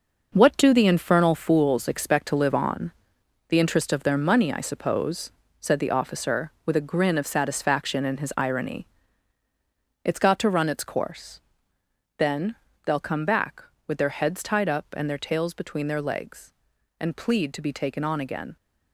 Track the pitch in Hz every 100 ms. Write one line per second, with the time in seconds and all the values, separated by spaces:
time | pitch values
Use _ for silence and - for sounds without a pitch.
0 | _ _ _ 185 269 - 277 247 202 175
1 | - 175 170 156 - 165 143 123 - -
2 | - 147 - 143 143 131 - - 170 _
3 | _ _ _ _ _ 165 165 165 - 143
4 | 143 143 151 240 165 - - - 131 104
5 | - 175 - _ _ _ - 143 143 131
6 | - - - 120 160 _ - 156 143 170
7 | 185 156 139 151 139 - - 139 - 135
8 | 135 135 143 - 135 131 117 78 - _
9 | _ _ _ _ _ _ _ _ _ _
10 | - - 196 190 220 180 156 143 - -
11 | - - - - _ _ _ _ _ _
12 | _ - 147 143 196 233 _ _ - 147
13 | - 156 156 220 - - - _ - 147
14 | 143 - 151 185 - 208 190 147 _ -
15 | 147 143 - 160 170 - - 151 147 151
16 | 143 - - - - _ _ _ _ _
17 | 165 - - 233 143 - 147 - 139 143
18 | 151 156 135 - - 160 _ _ _